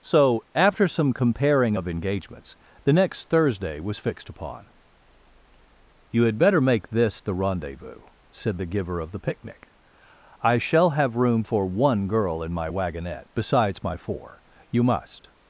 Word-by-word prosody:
So, 135 - +4
after 200 +3 +5
some 150 -6 0
comparing 125 -1 +2
of 90 -2 -4
engagements, 95 +3 -6 0.3
the 140 - +5
next 185 +2 +1
Thursday 100 - +1
was 105 +3 -6
fixed - - -7
upon. - - -13 1.4
"You 115 - +3
had 110 -2 +1
better 180 - +5
make 120 -8 +1
this 115 -2 +1
the 100 - -5
rendezvous," 90 -8 -5 0.3
said 90 - -5
the 90 -3 -6
giver 90 -3 -4
of 80 0 -8
the - - -11
picnic. - - -8 0.7
"I 120 +1 +3
shall 160 +9 +4
have 140 -6 0
room 120 -2 +2
for 105 -2 -1
one 105 +1 +1
girl 95 -6 -1
in 80 - -7
my 80 -2 -4
wagonette 85 -1 -6
besides - - +1
my - - -4
four. - - -11 0.3
You 120 0 +2
must 125 -1 -2
110 Hz, 155 wpm, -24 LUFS, 90-135 Hz, 1.4 s, after